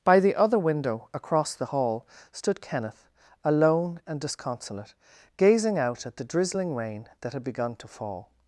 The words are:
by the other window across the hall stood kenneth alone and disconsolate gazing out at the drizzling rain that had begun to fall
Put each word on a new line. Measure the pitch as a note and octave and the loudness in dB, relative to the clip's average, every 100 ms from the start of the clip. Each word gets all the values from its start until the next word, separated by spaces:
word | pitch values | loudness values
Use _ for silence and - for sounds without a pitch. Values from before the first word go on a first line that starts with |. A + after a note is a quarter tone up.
by | - F#3+ | 8 6
the | G3 | 6
other | - A3 A3+ | 4 2 4
window | D#3+ D3+ C3+ A2+ - | 2 0 -2 -4 -8
across | - - D#3 D3 | -14 0 0 0
the | - | -6
hall | B2 C#3 B2 A2+ _ - - | -4 -2 -2 -2 _ -20 -20
stood | - - G3+ | -6 -4 -4
kenneth | - C#3 A2 - _ _ _ _ | -6 -6 -6 -12 _ _ _ _
alone | D3+ D3+ D#3 E3 F3 E3+ - | 0 4 4 4 -2 -8 -10
and | D3+ | -8
disconsolate | D3 - C3+ B2 - G2+ G#2 _ _ _ _ - | -8 -8 -8 -8 -8 -12 -12 _ _ _ _ 2
gazing | F#3+ A3+ A3 F#3+ | 4 4 2 0
out | B2 A#2+ B2 | -2 -2 -12
at | - | -10
the | |
drizzling | B2+ E3 F#3 G3 F3+ | -4 -2 -2 -2 -4
rain | B2+ A2 G#2+ A2+ _ | -4 -6 -10 -14 _
that | A#2+ | -10
had | C#3 | -8
begun | B2 A#2 A#2+ A#2 | -8 -6 -6 -6
to | A2 | -18
fall | - G#2+ F#2 G2+ _ | -10 -10 -10 -14 _